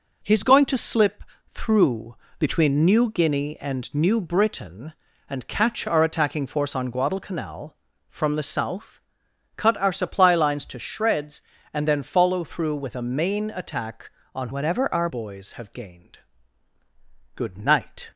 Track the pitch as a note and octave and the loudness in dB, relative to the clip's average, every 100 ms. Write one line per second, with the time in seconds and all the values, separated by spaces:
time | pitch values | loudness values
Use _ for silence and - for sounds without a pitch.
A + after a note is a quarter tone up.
0 | _ _ - G#3 - C4+ C#4 B3+ - A3+ | _ _ 2 2 6 6 6 4 4 4
1 | G3+ - - _ _ - - G#3+ D#3+ A2+ | 2 2 -20 _ _ -4 2 4 4 2
2 | A#2 - _ - C#3+ - D#3 C#3 E3 A3 | -8 -18 _ -4 -2 2 2 4 4 4
3 | A#3+ A3 D#3+ C#3+ C#3+ D3+ D3 C3 - C#3+ | 2 2 0 0 -4 -6 -6 -6 -4 0
4 | E3+ A3+ E3 F3 G#3+ - F#2 F#2 D3 _ | 2 0 0 0 0 -2 -10 -12 -14 _
5 | _ _ _ C3+ - - A3+ - - E3 | _ _ _ -8 -6 0 0 0 0 2
6 | D#3+ - D3 D#3 C3+ D3 C#3+ C3+ B2+ A#2+ | 2 0 -2 -2 -4 -2 -2 -2 -4 -2
7 | C#3 F#3+ - F3 F#2 D#2+ D3 _ _ _ | -2 -2 -4 -6 -6 -10 -14 _ _ _
8 | _ - D3+ D3+ C#3+ - A#2 F#3+ - - | _ -4 -2 0 0 0 -2 -6 -12 -20
9 | _ _ _ _ _ - G#3+ A3 F#3+ F3 | _ _ _ _ _ 0 0 2 -2 0
10 | F3 - F#3 E3+ D3+ D3 - B2 - - | -4 4 6 6 2 0 -6 -10 -10 -2
11 | A3 E3+ D3 - _ _ _ D3+ D3+ D3 | 0 0 -4 -10 _ _ _ -2 0 0
12 | C3+ F3+ F3+ F#3 E3 - D#3+ D3 C#3 B2+ | 0 2 2 2 -4 -4 -2 -2 -4 -4
13 | A#2+ C3 F3+ G#3 G#3+ G#3+ - C#3 A2+ - | -4 0 0 -2 -4 -6 -6 -6 -6 -10
14 | - _ _ C3+ B2 C#3 D3+ F#3 C4+ E3+ | -20 _ _ -8 -6 -4 -2 -2 -2 0
15 | E3+ B2+ G#2+ G2 G2 - A2 - G2+ F2 | -2 -4 -8 -8 -10 -10 -12 -12 -14 -16
16 | E2+ - _ _ _ _ _ _ _ _ | -20 -20 _ _ _ _ _ _ _ _
17 | - - - - A#2 F#2+ A2+ D3 - - | -20 -20 -20 -6 -6 -4 0 0 0 -14
18 | - | -14